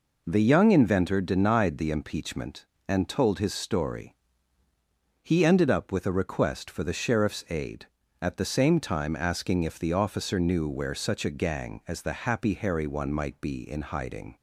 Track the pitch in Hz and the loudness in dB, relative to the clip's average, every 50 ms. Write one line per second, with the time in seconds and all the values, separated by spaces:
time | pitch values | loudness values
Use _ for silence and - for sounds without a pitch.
0 | _ _ _ _ _ 85 82 107 107 113 143 170 208 226 208 156 120 90 104 92 | _ _ _ _ _ 0 2 4 6 6 6 6 6 8 8 6 6 6 6 4
1 | 87 - 95 101 92 - 98 92 98 104 113 117 104 87 76 64 82 78 76 76 | 4 2 2 0 0 0 2 2 4 4 4 4 2 2 0 -2 -2 -2 -2 -2
2 | 71 - - 80 - - - 67 60 69 - - - _ _ _ _ - 98 95 | -4 -4 -6 -6 -6 -6 -8 -8 -8 -8 -10 -14 -20 _ _ _ _ -2 0 0
3 | 92 - - - 135 107 95 85 104 92 - - - - - 90 78 64 58 57 | 0 0 0 2 2 2 2 0 -2 -4 -4 -6 -6 -2 -2 -2 -2 -2 -6 -8
4 | 52 - _ _ _ _ _ _ _ _ _ _ _ _ _ _ _ _ _ _ | -12 -16 _ _ _ _ _ _ _ _ _ _ _ _ _ _ _ _ _ _
5 | _ _ _ _ _ - 160 175 165 156 185 185 175 131 104 85 - - 98 90 | _ _ _ _ _ 0 2 4 6 6 6 6 6 4 2 0 0 -2 -4 -2
6 | - 101 87 95 92 - - - 120 78 65 - - - - - 82 76 87 - | -2 0 0 0 -2 -2 0 0 0 0 0 -6 -12 -12 -8 -4 -4 -4 -4 -4
7 | - - 120 107 107 101 - - - - 87 78 67 57 55 - - _ _ _ | 0 0 2 2 2 0 -2 -6 -8 -6 -6 -6 -6 -6 -10 -14 -18 _ _ _
8 | _ _ _ _ 80 90 - - 95 - - - 131 151 175 165 - - 90 78 | _ _ _ _ -6 -6 -2 -2 -4 -2 0 2 4 4 4 2 2 -2 -2 -2
9 | 73 76 80 65 82 87 85 - - - 95 90 82 78 - - - 80 85 95 | -2 -2 -4 -2 -2 -2 -2 -2 -2 0 0 0 0 -2 -4 -4 -2 0 0 0
10 | 107 104 - 101 - - 107 92 87 85 92 85 78 76 67 67 69 67 71 - | 0 0 -2 -6 -4 -2 -2 0 2 2 2 0 0 -2 -4 -4 -4 -4 -4 -4
11 | - - 104 - - 95 73 67 92 85 78 69 62 57 55 55 _ - 85 - | -4 -4 -4 -2 -4 -6 -4 -2 -2 -2 -2 -4 -6 -8 -12 -12 _ -10 -10 -6
12 | - 80 73 - - 123 117 107 - 110 90 - - 101 85 80 76 73 71 73 | -6 -8 -8 -4 -4 -4 -4 0 -2 -2 -2 0 -2 -2 -2 0 -2 -2 -4 -4
13 | 71 69 73 76 76 69 69 _ - 76 67 64 57 - 67 76 69 - - 73 | -4 -2 -2 -2 -4 -4 -8 _ -8 -8 -6 -8 -10 -8 -8 -8 -8 -6 -6 -6
14 | 64 62 58 52 50 55 60 _ | -6 -8 -10 -12 -14 -14 -18 _